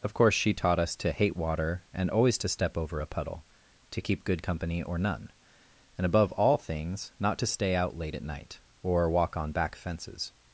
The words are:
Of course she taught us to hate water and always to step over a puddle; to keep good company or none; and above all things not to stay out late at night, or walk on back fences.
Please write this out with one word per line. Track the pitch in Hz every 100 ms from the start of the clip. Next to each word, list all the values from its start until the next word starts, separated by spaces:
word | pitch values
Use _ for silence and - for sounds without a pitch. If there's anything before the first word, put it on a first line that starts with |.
Of | 107
course | - 113
she | - 107
taught | 101 87 87
us | 85
to | - 85
hate | - 104 87
water | 80 80 80 90 -
and | - 90
always | 107 127 -
to | -
step | - 87 -
over | 80 78
a | 73
puddle; | - 73 78 - _ _ _ _
to | -
keep | - 95
good | - 90
company | - 85 85 85
or | - 85
none; | 101 64 - _ _ _ _ _ _ -
and | 92
above | 107 101
all | - 110 143
things | - 78 80 98 - _
not | 101 92
to | 120
stay | - 98
out | 90 90 82
late | 78
at | -
night, | 76 71 - - _ _
or | 95 87 85
walk | 87 85 87
on | 78
back | 80 82 -
fences. | 90 82 - - - _ _